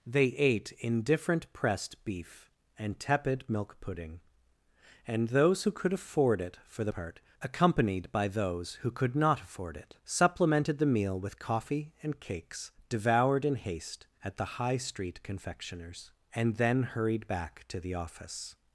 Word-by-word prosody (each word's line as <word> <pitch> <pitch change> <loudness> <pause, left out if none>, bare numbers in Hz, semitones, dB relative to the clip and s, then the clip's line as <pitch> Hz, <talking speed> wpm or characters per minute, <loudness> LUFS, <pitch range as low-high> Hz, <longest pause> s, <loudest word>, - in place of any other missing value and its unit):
They 135 +2 +5
ate 125 -4 +2
indifferent 155 +9 +1
pressed - - -2
beef 90 -6 -9 0.3
and 105 -2 -6
tepid 140 -2 +1
milk 105 -2 -3
pudding, 85 -3 -10 0.8
and 115 0 0
those 155 +10 +6
who 210 - +2
could 185 0 -1
afford 140 - +3
it 90 0 -8
for 115 - -5
the 105 - -1
part 85 -5 -7 0.2
accompanied 125 - +3
by 105 -2 +1
those 95 -4 -3
who 120 - -3
could 125 +2 -1
not 155 -3 +5
afford 90 -2 -10
it - - -17
supplemented 160 -4 +4
the 155 - +4
meal 100 -7 +2
with 100 +1 -8
coffee 145 +7 -3
and 150 -2 -5
cakes 80 - -8 0.2
devoured 120 +5 +4
in 145 -1 +3
haste 90 - -8 0.2
at - - -8
the - - -4
High 125 +1 0
Street 100 -9 -6
confectioner's, 90 -3 -10 0.2
and 115 -1 +2
then 120 +3 +4
hurried 110 -3 -1
back 85 -3 -6
to - - -6
the 90 0 -6
office. 85 -3 -8
115 Hz, 155 wpm, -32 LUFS, 95-140 Hz, 0.8 s, those